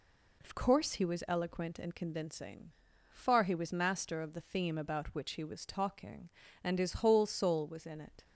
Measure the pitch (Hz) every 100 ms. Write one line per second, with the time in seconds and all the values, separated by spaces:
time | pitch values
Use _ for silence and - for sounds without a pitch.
0 | _ _ _ _ - - - 277 - -
1 | 175 175 - 175 170 - 170 - 175 -
2 | 170 160 156 - 95 - 165 - _ _
3 | _ - - 240 190 170 170 175 180 185
4 | - 160 156 165 - 190 175 156 147 151
5 | 143 156 - - 156 - - - 196 -
6 | 196 214 175 - - - 180 180 180 -
7 | 226 220 208 - 185 165 151 160 165 156
8 | 147 - _